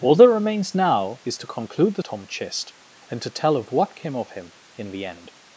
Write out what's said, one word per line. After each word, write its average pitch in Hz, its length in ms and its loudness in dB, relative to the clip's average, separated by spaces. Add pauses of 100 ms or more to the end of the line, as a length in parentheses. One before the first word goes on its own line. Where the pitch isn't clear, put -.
All 135 140 6
that 240 140 10
remains 214 440 0
now 131 500 0
is 120 140 -6
to - 100 -14
conclude 156 460 -2
the 156 100 -6
Tom 98 240 -10
Chist, - 460 -10 (360)
and 127 120 -8
to 120 80 -8
tell 156 260 0
of 113 160 -6
what 151 240 0
came 147 200 -10
of 113 160 -8
him 87 200 -16 (240)
in 101 160 -12
the 95 140 -8
end. 85 260 -14 (240)